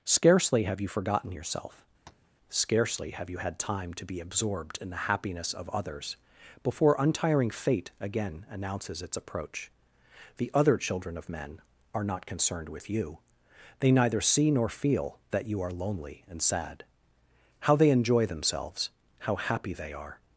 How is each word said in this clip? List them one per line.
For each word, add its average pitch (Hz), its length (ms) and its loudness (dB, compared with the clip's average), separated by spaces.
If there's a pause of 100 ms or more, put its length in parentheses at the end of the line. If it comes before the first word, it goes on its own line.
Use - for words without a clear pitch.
Scarcely 165 580 6
have 95 180 -2
you 101 60 -2
forgotten 101 440 -2
yourself, - 540 -10 (640)
scarcely - 640 0
have 90 180 -10
you 87 80 -6
had 87 200 -6
time 92 360 -4
to - 100 -10
be 90 160 -8
absorbed 87 640 -4
in 98 80 -8
the 85 180 -6
happiness 95 460 -2
of 90 160 -10
others, 78 480 -6 (460)
before 147 360 4
untiring 147 500 2
Fate - 480 -2
again 101 520 -6
announces 98 520 -6
its 87 140 -8
approach. - 560 -8 (640)
The 123 180 -2
other 147 220 6
children 92 400 -4
of 80 140 -8
men 73 320 -8 (340)
are 107 100 0
not 95 220 -4
concerned 85 420 -4
with 78 220 -12
you. 98 280 -4 (600)
They 131 140 6
neither 117 280 4
see 151 300 2
nor 117 180 2
feel 98 520 -2 (100)
that 101 160 -2
you 104 140 -2
are 90 100 -2
lonely 87 560 -6
and 85 160 -8
sad. 80 400 -2 (800)
How 147 160 6
they 151 140 8
enjoy 120 360 4
themselves, 73 640 -4 (300)
how 104 160 -2
happy 107 360 -2
they 78 200 -8
are! 73 260 -12 (180)